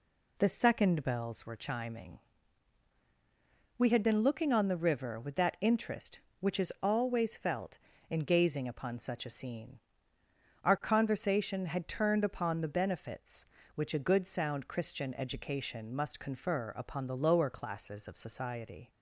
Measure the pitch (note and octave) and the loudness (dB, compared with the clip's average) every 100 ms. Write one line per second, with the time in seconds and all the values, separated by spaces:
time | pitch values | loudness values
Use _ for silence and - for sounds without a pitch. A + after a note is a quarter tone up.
0 | _ _ _ _ D4 - A#3+ A3+ G3+ D#3+ | _ _ _ _ 2 4 2 4 2 2
1 | C#3 A#2+ A#2 A2+ - A2+ - A#2+ A#2 A2+ | 0 -2 -4 -6 -8 -10 -6 -6 -6 -10
2 | F2+ - _ _ _ _ _ _ _ _ | -14 -18 _ _ _ _ _ _ _ _
3 | _ _ _ _ _ _ _ - A#3+ A#3 | _ _ _ _ _ _ _ 2 4 6
4 | G#3+ G#3+ A#3 - D#4 A#3 G3 F3 E3+ C#3 | 4 4 4 2 2 2 2 2 2 2
5 | B2+ A2+ C3 C#3 F3+ - A3 A#3 - - | -2 -6 -4 0 0 2 2 2 0 -8
6 | - - _ _ F#3+ - F3+ - G3+ A3 | -8 -14 _ _ -2 0 -2 -2 0 2
7 | B3+ A#3+ A3+ - F3+ B2 F#2 - _ _ | 2 2 0 0 -2 -2 -6 -14 _ _
8 | _ D#3+ C#3+ F3 F3 C#3 B2+ - B2+ A#2 | _ -2 4 4 4 2 -4 -6 -6 -4
9 | - A#2+ A#2+ - B2+ A2+ A2+ A#2 _ _ | -6 -6 -4 -4 -4 -8 -12 -18 _ _
10 | _ _ _ _ _ _ - F#3+ - A3 | _ _ _ _ _ _ 2 2 4 4
11 | A3 G#3 G#3 G3 - F#3+ F3+ F3 - - | 4 2 2 2 0 -4 -2 -2 -4 0
12 | G#3+ G#3 G3+ - E3+ E3 D#3+ F3 G3 F3+ | 2 4 2 0 0 0 0 2 0 0
13 | - G2+ - - - - - - D3+ D3+ | -4 -10 -8 -10 -10 -20 -12 -6 -2 0
14 | C3+ F#3+ F#3 - D3+ C#3+ - - D#3+ - | 4 4 4 -2 0 -2 -4 -4 -2 -4
15 | C3+ B2+ B2+ C3+ - C#3 - A#2 A2 C3 | -4 -4 -4 -6 -4 -4 -4 -8 -6 -4
16 | D3 - - C3 - D3+ A2 - - C#3+ | -4 -4 -8 -6 -2 -2 -4 -8 -8 -6
17 | C3 B2+ D#3 E3+ C#3 - A2+ G2+ - G#2 | -4 0 4 4 4 -2 -8 -8 -8 -8
18 | - - A2 - B2 A#2+ A2 F2 B2 _ | -6 -4 -4 -2 -4 -6 -10 -14 -16 _